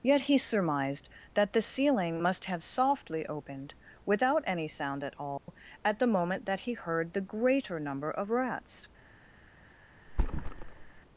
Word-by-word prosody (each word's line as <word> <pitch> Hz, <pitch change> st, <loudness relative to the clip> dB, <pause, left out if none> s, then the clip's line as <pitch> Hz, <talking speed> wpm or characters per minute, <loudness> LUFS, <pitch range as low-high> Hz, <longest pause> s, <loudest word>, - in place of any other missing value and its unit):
Yet 280 Hz, +3 st, +5 dB
he 280 Hz, 0 st, +4 dB
surmised 150 Hz, -, +3 dB, 0.3 s
that 205 Hz, -1 st, +3 dB
the 225 Hz, -, +4 dB
ceiling 195 Hz, -, +3 dB
must 180 Hz, +2 st, +1 dB
have 175 Hz, -3 st, -5 dB
softly 255 Hz, -, +2 dB
opened, 140 Hz, -1 st, -10 dB, 0.3 s
without 255 Hz, +9 st, +3 dB
any 170 Hz, -4 st, -2 dB
sound 140 Hz, -2 st, -3 dB
at 140 Hz, -, -7 dB
all, 140 Hz, +4 st, -9 dB, 0.3 s
at 210 Hz, +1 st, +1 dB
the 250 Hz, -, +4 dB
moment 190 Hz, -3 st, 0 dB
that 195 Hz, 0 st, -2 dB
he 245 Hz, -1 st, -4 dB
heard 165 Hz, -5 st, -3 dB
the 200 Hz, -, -2 dB
greater 215 Hz, -2 st, 0 dB
number 145 Hz, +1 st, -5 dB
of 200 Hz, +2 st, -5 dB
rats. 250 Hz, +2 st, -1 dB
190 Hz, 140 wpm, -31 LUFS, 155-240 Hz, 0.3 s, Yet